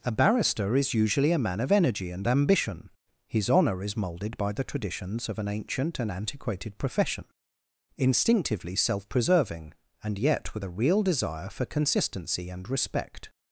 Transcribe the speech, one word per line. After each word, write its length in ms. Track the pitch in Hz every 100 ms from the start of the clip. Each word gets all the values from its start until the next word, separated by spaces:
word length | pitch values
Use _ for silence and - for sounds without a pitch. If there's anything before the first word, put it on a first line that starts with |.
A 80 | 123
barrister 640 | 110 147 247 - - 98
is 180 | 131 139
usually 380 | 117 107 - 147
a 60 | 165
man 200 | 104 92
of 120 | 135
energy 380 | 202 156 104 90
and 160 | 87 104
ambition, 640 | 135 143 196 - 85 82 _ _ _ _
his 220 | 110 104
honour 340 | 147 147 92
is 120 | 101
moulded 420 | 104 92 85 107 -
by 140 | 101
the 120 | 104
traditions 680 | 131 131 104 - 92 113 -
of 80 | 101
an 100 | 101
ancient 520 | 104 - - 156 -
and 100 | 110
antiquated 680 | 92 107 - - 98 104 -
profession, 480 | 131 - 170 - - _ _ _ _ _ _ -
instinctively 800 | 131 127 - 233 - 104 87 95
self 320 | - 101 -
preserving 640 | 127 120 180 104 85 78 - _ _
and 160 | 107 98
yet 360 | 131 139 -
with 100 | 104
a 80 | 92
real 320 | 90 127 202
desire 480 | 190 151 92 80 87
for 160 | - 127
consistency 840 | 151 151 110 - 95 80 - 90
and 220 | 90 95
respect. 600 | 131 - - - - - _ _